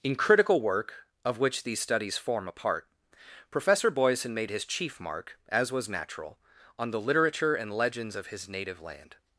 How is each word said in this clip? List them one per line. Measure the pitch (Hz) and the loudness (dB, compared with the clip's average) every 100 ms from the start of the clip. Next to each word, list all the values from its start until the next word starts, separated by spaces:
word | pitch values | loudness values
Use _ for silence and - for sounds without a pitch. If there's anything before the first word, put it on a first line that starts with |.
In | 135 | -2
critical | 131 - 214 202 165 | 0 6 6 8 4
work, | 107 95 - - - _ | 4 0 -2 -14 -20 _
of | 123 113 | -4 0
which | 135 - | 0 0
these | 123 110 | -4 -4
studies | - 113 104 - | 0 0 0 -4
form | - 117 92 | -2 -4 -4
a | |
part, | - 107 80 _ _ _ _ - - - | -4 -2 -2 _ _ _ _ -20 -20 -6
Professor | 147 185 202 226 | 0 4 4 4
Boyesen | 135 131 123 123 | 4 4 4 -2
made | 113 107 | -4 -4
his | 104 | -4
chief | - - 175 - | -4 -4 -6 -8
mark, | 85 78 - - - | -8 -8 -10 -20 -2
as | 113 123 | 0 0
was | 131 107 | -2 -4
natural, | 92 78 - 78 - _ - - - | -6 -6 -10 -12 -14 _ -20 -20 -8
on | 117 | -4
the | 110 | -2
literature | 110 151 160 - 156 | 2 2 2 2 0
and | 151 107 | 0 -2
legends | 104 117 120 113 104 | 0 0 0 -6 -8
of | 92 | -8
his | 101 95 | -12 -8
native | 95 95 87 | -8 -6 -8
land. | 82 71 71 - _ | -12 -14 -18 -20 _